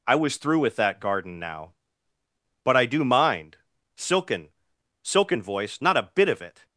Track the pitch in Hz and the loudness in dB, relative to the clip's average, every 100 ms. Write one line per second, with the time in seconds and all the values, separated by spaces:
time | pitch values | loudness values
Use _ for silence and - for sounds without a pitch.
0 | - 143 151 - 147 160 131 - 104 92 | 2 2 2 -2 -2 0 0 0 -2 -2
1 | 104 98 90 87 85 80 80 _ _ _ | -4 -4 -6 -12 -10 -12 -16 _ _ _
2 | _ _ _ _ _ _ 127 127 120 147 | _ _ _ _ _ _ 2 2 2 0
3 | 135 123 156 92 78 _ _ _ _ - | 2 4 4 0 -8 _ _ _ _ -14
4 | - 185 180 95 76 _ _ _ _ _ | -2 -2 -2 -8 -8 _ _ _ _ _
5 | - 220 196 156 95 98 104 - 165 156 | 0 0 2 -2 -2 -6 -6 -2 0 0
6 | 98 - 196 117 87 _ _ | -2 0 0 0 -10 _ _